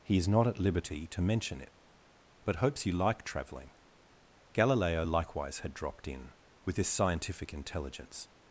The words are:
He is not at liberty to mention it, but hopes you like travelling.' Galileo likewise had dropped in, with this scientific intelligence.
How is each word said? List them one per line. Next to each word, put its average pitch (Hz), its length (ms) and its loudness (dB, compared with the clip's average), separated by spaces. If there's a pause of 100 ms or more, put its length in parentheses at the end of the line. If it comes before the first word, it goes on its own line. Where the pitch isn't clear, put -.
He 101 140 4
is 87 100 4
not 110 200 6
at 120 120 -2
liberty 82 480 0
to - 140 -4
mention 95 400 0
it, - 120 -18 (720)
but 92 140 -2
hopes 135 280 0
you 95 60 2
like 92 320 2
travelling.' 67 480 -8 (840)
Galileo 98 520 4
likewise 80 560 -2
had 69 140 -8
dropped - 340 -8
in, 65 240 -10 (340)
with 92 120 -2
this 98 140 0
scientific 90 640 0
intelligence. - 760 -10 (220)